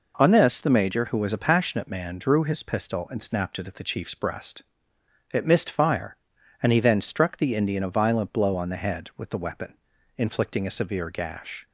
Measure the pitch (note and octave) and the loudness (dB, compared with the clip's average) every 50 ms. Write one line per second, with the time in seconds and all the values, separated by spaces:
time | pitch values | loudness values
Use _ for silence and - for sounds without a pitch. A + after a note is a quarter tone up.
0 | _ _ _ - C3 E3 G#3+ A#3 C#3+ B2 - - - D#3+ B2+ A2 G2 G2 - A#2 | _ _ _ 4 6 8 8 8 6 6 4 2 2 4 4 4 4 2 0 -2
1 | A#2+ - - A2 G#2 G2 G#2+ G#2 - - E3 F3+ F3 - - A2 - - F#2+ F#2 | -2 -2 -2 -2 0 -2 -2 0 2 2 2 2 2 -2 -4 -6 -6 -4 -8 -8
2 | F2+ F2 F2 F2+ - B2+ C#3 D#3+ D#3 D3 D#3 - - - - G2 - - - F2+ | -6 -8 -8 -4 0 2 2 2 2 0 -4 -6 -4 -4 -4 -4 -4 -4 -4 -6
3 | F2 - B2 A2 - - - G#2 F#2+ - - - F2 E2+ - - F2+ - - G2 | -6 -6 -4 -4 -4 -2 -2 -2 -4 -4 -6 -10 -10 -10 -12 -8 -6 -4 -4 -4
4 | E2+ - - _ - F2+ C#2 - - - - - _ _ _ _ _ _ _ _ | -6 -6 -6 _ -4 -6 -6 -4 -8 -8 -8 -8 _ _ _ _ _ _ _ _
5 | _ _ _ _ _ _ - B2 - D#3 E3 E3 - - - - D3+ D#3+ C3+ F#2+ | _ _ _ _ _ _ -4 -2 2 4 4 4 4 0 0 0 2 2 2 -2
6 | G2+ G2+ - _ _ _ _ _ _ _ _ _ - A#2+ A#2 A#2 G#2+ B2 A2 G2+ | -4 -10 -16 _ _ _ _ _ _ _ _ _ 2 4 4 6 6 4 4 4
7 | - - - - D#3 E3+ - - D#3+ C3+ A2+ G#2+ G#2 G2 G2 G2 F#2+ F#2 F2+ A2 | 0 -2 0 0 0 0 2 -2 -2 -2 0 0 0 0 0 -2 -4 -2 0 2
8 | G#2+ A2+ A#2 A#2 G#2 - - A#2 G2+ G2 F#2+ F2+ F2 F2+ F2+ F2 E2+ G2+ F2+ E2 | 2 2 2 0 -2 -2 0 0 0 2 0 -2 -2 -4 -6 -4 -4 -4 -4 -4
9 | D#2+ - _ - A2 _ - G2 E2+ E2 - _ - - _ _ _ _ _ _ | -10 -14 _ -14 -10 _ -6 -6 -6 -8 -8 _ -14 -14 _ _ _ _ _ _
10 | _ _ _ - A#2+ G#2 - - A2 - - A2+ G2 G2 - - G#2+ F2+ G#2+ F#2 | _ _ _ -4 -4 -2 0 -2 -2 -2 -2 -4 -2 -2 -2 -2 -2 -2 -2 -4
11 | E2+ E2+ - - E2+ D#2+ E2+ E2+ - - - - - _ | -4 -6 -6 -6 -6 -6 -8 -10 -14 -14 -14 -16 -16 _